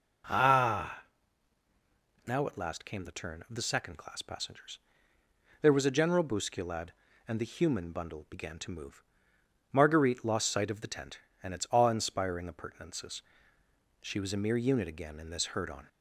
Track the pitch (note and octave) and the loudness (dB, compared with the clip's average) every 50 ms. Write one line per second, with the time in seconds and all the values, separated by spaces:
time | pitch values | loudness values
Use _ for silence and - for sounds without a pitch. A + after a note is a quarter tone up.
0 | _ _ _ _ - - - G#2 B2+ C3+ C3+ C3 B2 A#2 G#2+ F#2+ E2 - - - | _ _ _ _ -6 -2 2 6 8 8 8 8 6 4 2 0 -4 -6 -10 -14
1 | - _ _ _ _ _ _ _ _ _ _ _ _ _ _ _ _ _ _ _ | -16 _ _ _ _ _ _ _ _ _ _ _ _ _ _ _ _ _ _ _
2 | _ _ _ _ _ A2+ A#2+ C#3 D3 - - G#2 F2+ E2 E2 - - - - G2+ | _ _ _ _ _ -2 -2 0 0 -2 -4 -4 -6 -4 -6 -8 -10 -8 -8 -8
3 | F2 F2 - - - F2 D#2+ E2 - _ A#2 A#2 - - - C3 - - E2 - | -8 -8 -10 -8 -8 -8 -10 -10 -14 _ -8 -6 -4 -2 -2 -2 -4 -6 -14 -14
4 | - - - - - - E2+ - - - - - - - - - _ _ _ _ | -14 -14 -12 -12 -10 -10 -8 -10 -10 -10 -12 -18 -16 -16 -16 -16 _ _ _ _
5 | _ _ _ _ _ _ _ _ _ _ - _ - D3+ C#3 C#3+ C3 C#3 C3 D3 | _ _ _ _ _ _ _ _ _ _ -10 _ 6 6 6 8 4 4 4 4
6 | D#3+ E3+ F3 F3+ E3 C3 A2 G2 - - - - F2 F2 E2+ E2 F2 F#2 - _ | 2 4 4 2 2 2 -2 -2 -2 -4 -6 -6 -6 -4 -6 -6 -8 -10 -14 _
7 | _ _ _ _ _ - A2+ G#2+ A#2 - - - F3 D#3+ C3 G2 E2+ E2+ E2 F2 | _ _ _ _ _ -6 -4 -4 -4 -6 -2 0 0 2 2 -2 -4 -6 -6 -6
8 | E2+ E2 D#2+ D#2 D#2 _ - F#2 - D#2 E2 E2+ - - F#2 E2 C#2+ C#2 - - | -6 -6 -10 -12 -12 _ -12 -10 -10 -10 -10 -10 -10 -10 -8 -8 -10 -12 -14 -18
9 | _ _ _ _ _ _ _ _ _ _ _ _ _ _ - C3+ C#3+ D3+ D#3+ D#3+ | _ _ _ _ _ _ _ _ _ _ _ _ _ _ 6 6 6 8 8 6
10 | C#3 B2+ B2 - - A2 G#2+ A2 - - - G2+ G#2 G2+ G#2 G#2+ - - - - | 6 6 4 2 0 0 2 2 0 0 0 0 0 0 -2 -8 -8 -10 -10 -12
11 | C2+ C#2+ - - _ _ _ _ - F#2 F2+ E2 - - - A#2+ A#2+ A#2 A2+ A2 | -10 -12 -14 -18 _ _ _ _ -8 -8 -6 -6 -4 4 6 6 6 6 4 0
12 | G#2 - _ G2+ F#2+ F#2 F2 F2 F2 F2 E2 - - E2 - - E2 E2+ - - | -2 -2 _ -2 -2 0 -2 -4 -6 -8 -10 -10 -12 -14 -12 -14 -16 -12 -12 -12
13 | - - - - _ _ _ _ _ _ _ _ _ _ _ _ _ _ _ _ | -12 -10 -14 -14 _ _ _ _ _ _ _ _ _ _ _ _ _ _ _ _
14 | - - - G#2 G2 F#2+ G#2 G2+ G2+ G#2+ A#2 A#2+ A#2 C3 C3+ B2 F#2 E2+ D#2+ D#2+ | -12 -6 -4 -4 -2 -2 -2 -2 0 0 0 2 2 2 2 2 0 -2 -6 -10
15 | E2+ D2+ D2+ D#2 D#2+ D#2+ E2+ F2+ - - - G#2+ F2 D#2 D2 C#2 C2+ - _ _ | -12 -12 -12 -12 -10 -10 -6 -6 -6 -4 -2 -4 -4 -4 -8 -14 -16 -20 _ _